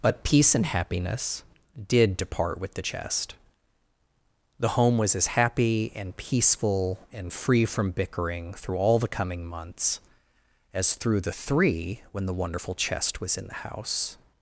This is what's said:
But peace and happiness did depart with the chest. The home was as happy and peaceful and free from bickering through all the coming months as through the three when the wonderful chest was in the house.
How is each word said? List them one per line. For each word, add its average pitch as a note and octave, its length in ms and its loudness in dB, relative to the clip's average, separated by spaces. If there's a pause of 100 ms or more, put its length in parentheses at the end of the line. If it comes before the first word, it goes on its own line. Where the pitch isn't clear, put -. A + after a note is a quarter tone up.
But - 220 0
peace - 320 6
and A3 100 4
happiness F#2 760 -4 (440)
did A2+ 300 6
depart E2+ 420 -4
with F#2 140 -8
the - 80 -6
chest. - 560 -6 (1200)
The A2+ 100 2
home A#2+ 280 4
was G#2+ 180 2
as F#2 120 0
happy A#2 680 2
and F#2+ 220 -8
peaceful G2 840 0 (140)
and G2 180 -8
free A#2 340 4
from G2+ 260 0
bickering E2+ 640 -4
through - 240 -6
all A2 220 4
the A2+ 80 0
coming F2+ 380 -4
months E2+ 560 -6 (720)
as F#2+ 220 -2
through G#2+ 260 2
the E2+ 100 -2
three A2 720 0 (100)
when G2 140 -4
the F#2 80 -2
wonderful F2+ 420 -4
chest - 460 -4
was G2 160 -4
in G2+ 100 -10
the - 80 -14
house. - 640 -8 (240)